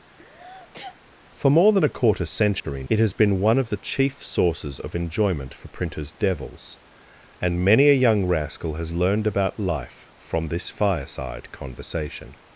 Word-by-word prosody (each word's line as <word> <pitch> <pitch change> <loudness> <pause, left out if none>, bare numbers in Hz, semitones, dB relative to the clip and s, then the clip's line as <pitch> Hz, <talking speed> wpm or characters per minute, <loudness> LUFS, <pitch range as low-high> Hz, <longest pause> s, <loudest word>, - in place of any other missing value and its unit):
For 140 - +1
more 175 +9 +6
than 195 -4 +3
a 150 - +4
quarter 105 -10 +1
century 85 -8 0
it 110 - +2
has 110 -3 +3
been 100 -3 +2
one 110 +5 +4
of 130 -4 -1
the 105 - -2
chief 135 +6 -1
sources 80 -6 -1
of - - -9
enjoyment 85 - -2
for - - -16
printers' 75 0 -6
devils; 95 -7 -4 0.6
and 90 0 -1
many 115 +10 +7
a - - +7
young 115 -7 +3
rascal 80 -2 -2
has 85 +1 -5
learned 100 +5 +1
about 100 0 0
life 85 - -5
from 80 -1 -4
this 85 +2 -1
Fireside 70 -10 -3
Conversation. 75 +4 -7
95 Hz, 155 wpm, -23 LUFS, 80-110 Hz, 0.6 s, many